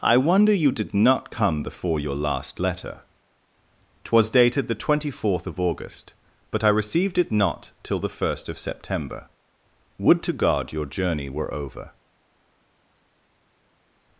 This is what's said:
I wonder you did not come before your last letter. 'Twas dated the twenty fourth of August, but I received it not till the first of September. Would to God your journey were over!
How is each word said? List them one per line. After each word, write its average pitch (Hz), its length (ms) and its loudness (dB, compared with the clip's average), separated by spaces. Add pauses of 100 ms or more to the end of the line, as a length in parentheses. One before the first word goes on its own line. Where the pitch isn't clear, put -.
I 117 140 6
wonder 190 360 4
you 160 180 4
did 107 240 -4
not 120 360 2
come 85 320 0
before 78 380 -2
your 71 160 -4
last 71 420 -4
letter. 90 440 -4 (1040)
'Twas 113 240 4
dated 123 400 4
the 113 60 0
twenty 147 340 -2
fourth 98 360 -2
of 87 140 -6
August, 85 540 -4 (380)
but 110 120 -2
I 110 60 4
received 160 480 0
it 170 160 0
not 104 380 0 (120)
till 98 160 -2
the 98 100 -2
first - 380 -2
of 82 100 -6
September. 71 680 -6 (720)
Would 147 260 4
to 170 100 -4
God 76 380 0
your 78 140 -4
journey 78 440 -2
were 67 240 -6
over! 69 380 -8 (2250)